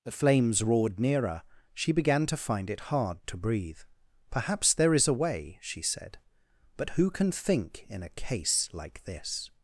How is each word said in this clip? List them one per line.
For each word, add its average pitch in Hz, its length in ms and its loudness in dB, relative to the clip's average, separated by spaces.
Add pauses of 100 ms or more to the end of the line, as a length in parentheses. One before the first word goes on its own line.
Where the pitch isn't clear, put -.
The - 80 -10
flames 127 520 4
roared 110 360 2
nearer, 120 440 0 (300)
she - 180 -2
began 151 360 4
to 156 100 -4
find 101 320 -2
it - 220 -8
hard 110 360 0
to - 100 -8
breathe. 92 420 -2 (500)
"Perhaps - 440 0
there 160 200 4
is 147 140 6
a 151 60 2
way," 113 460 -4
she - 220 -10
said, - 360 -6 (600)
"but - 120 -4
who 185 200 2
can 190 220 2
think - 580 -2
in 95 120 -8
a 87 80 -10
case - 600 -4
like - 320 -12
this?" - 460 -10 (140)